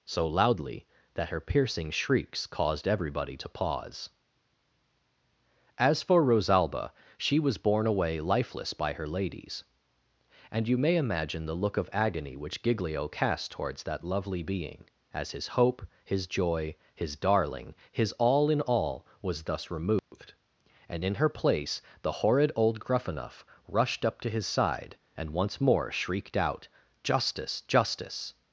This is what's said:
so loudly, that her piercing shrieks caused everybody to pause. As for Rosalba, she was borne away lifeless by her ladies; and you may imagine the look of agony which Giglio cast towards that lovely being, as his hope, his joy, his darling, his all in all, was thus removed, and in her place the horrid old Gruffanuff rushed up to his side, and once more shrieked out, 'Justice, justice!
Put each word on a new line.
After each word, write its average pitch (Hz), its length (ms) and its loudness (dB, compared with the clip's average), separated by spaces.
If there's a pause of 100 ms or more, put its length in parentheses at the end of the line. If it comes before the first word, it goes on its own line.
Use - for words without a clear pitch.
so 82 220 -2
loudly, 80 580 0 (280)
that 85 160 -4
her 82 120 -4
piercing 87 500 0
shrieks - 560 -2
caused 78 400 -2
everybody 71 500 -2
to - 120 -12
pause. - 600 -6 (1700)
As 143 260 4
for 175 200 6
Rosalba, 92 680 4 (240)
she - 220 0
was 139 180 2
borne 107 300 2
away 85 340 2
lifeless 98 520 -2
by 76 200 -2
her 76 140 -6
ladies; 85 560 -6 (840)
and 110 180 -2
you 123 100 2
may 147 180 2
imagine 82 500 -2
the 78 100 -4
look 98 220 0
of 92 160 -2
agony 82 420 -2
which 71 280 -10
Giglio 82 440 0
cast - 440 -2
towards 71 320 -6
that 78 200 -4
lovely 92 380 -2
being, 85 440 -6 (280)
as 73 180 -4
his 71 180 -8
hope, 123 360 4 (200)
his 95 220 -2
joy, 82 480 0 (200)
his 76 200 -6
darling, 73 600 0 (160)
his 113 220 0
all 139 360 2
in 147 120 2
all, 85 440 0 (160)
was 85 220 -4
thus 80 280 -6
removed, 90 640 -2 (540)
and 85 160 -6
in 98 120 0
her 143 140 2
place 90 520 0 (220)
the - 200 -2
horrid 139 320 4
old 113 240 2
Gruffanuff 80 680 -4 (220)
rushed 120 380 0
up - 160 0
to 120 80 -4
his 107 180 -2
side, 85 480 -2 (220)
and 78 140 -6
once 90 280 0
more 95 320 2
shrieked - 460 -4
out, 78 320 0 (340)
'Justice, - 600 -2
justice! - 720 0 (180)